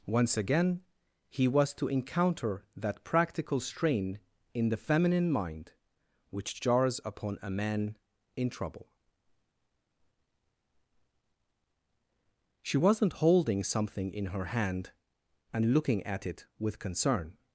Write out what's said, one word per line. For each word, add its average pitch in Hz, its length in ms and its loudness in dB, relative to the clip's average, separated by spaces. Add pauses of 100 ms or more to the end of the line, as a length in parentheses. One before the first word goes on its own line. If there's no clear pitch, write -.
Once 117 320 2
again 170 440 2 (480)
he 131 180 2
was 143 260 4
to - 140 -2
encounter 135 760 0 (100)
that 104 280 -4
practical 165 560 0
strain 104 600 -2 (340)
in 117 160 0
the 107 80 0
feminine 175 540 2
mind 82 420 -4 (580)
which - 320 -6
jars 127 440 2
upon 104 380 -6
a 101 80 -6
man 104 480 -2 (380)
in 123 140 -2
trouble. - 380 -8 (3750)
She - 160 0
wasn't 190 380 4
holding 147 500 4
something 104 480 -2
in 101 160 -4
her 92 180 -4
hand 92 460 -2 (600)
and 113 200 2
looking 139 300 0
at 98 220 -6
it 87 200 -8 (140)
with 107 200 -4
concern. 90 580 -2 (160)